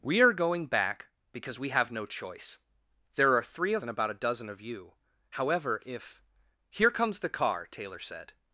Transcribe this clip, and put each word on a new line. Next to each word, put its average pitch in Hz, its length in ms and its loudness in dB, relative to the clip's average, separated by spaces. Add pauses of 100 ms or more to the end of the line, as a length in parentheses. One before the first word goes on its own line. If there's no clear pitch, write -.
"We 131 180 2
are 220 120 8
going 170 320 0
back 104 440 0 (220)
because - 280 -10
we 135 100 -4
have 127 220 2
no 110 140 -6
choice. - 540 -12 (560)
There 139 200 6
are 117 80 4
three 185 300 -2
of 214 120 -2
and 117 80 -6
about 107 200 0
a 104 40 -6
dozen 120 340 -2
of 101 120 -10
you. 104 340 -12 (360)
However, 135 560 0
if" - 360 -12 (480)
"Here 226 200 4
comes 226 300 -2
the 175 100 -4
car," 92 360 -2
Taylor 98 340 -10
said. 82 320 -12 (220)